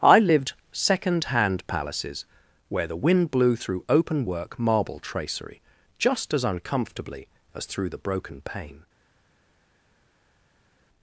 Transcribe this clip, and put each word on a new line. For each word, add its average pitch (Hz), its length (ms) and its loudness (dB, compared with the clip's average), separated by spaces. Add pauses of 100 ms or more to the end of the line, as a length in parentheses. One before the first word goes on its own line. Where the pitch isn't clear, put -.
I 151 160 10
lived 160 340 2 (180)
second 180 540 0
hand 104 420 0
palaces 73 580 -6 (440)
where 90 180 -2
the 80 80 -6
wind 170 340 2
blew 123 260 4
through - 320 -4
open 147 380 2
work 87 340 -6
marble 107 420 0
tracery - 640 -8 (360)
just - 360 0
as 131 100 0
uncomfortably 92 840 -4 (260)
as - 120 -8
through 95 240 -4
the 78 80 -8
broken 92 440 -6
pane. 80 420 -12 (2250)